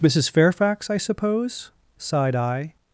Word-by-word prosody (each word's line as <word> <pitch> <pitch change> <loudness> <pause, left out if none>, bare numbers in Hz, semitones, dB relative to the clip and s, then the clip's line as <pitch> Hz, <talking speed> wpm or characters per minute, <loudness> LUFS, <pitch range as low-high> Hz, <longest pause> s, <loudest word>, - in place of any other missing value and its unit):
"Missus 155 -4 +4
Fairfax, 185 +7 +2
I 210 - 0
suppose?" 220 +4 -3 0.3
sighed 135 -5 -1
I. 125 +5 -3
165 Hz, 120 wpm, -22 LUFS, 140-210 Hz, 0.3 s, Missus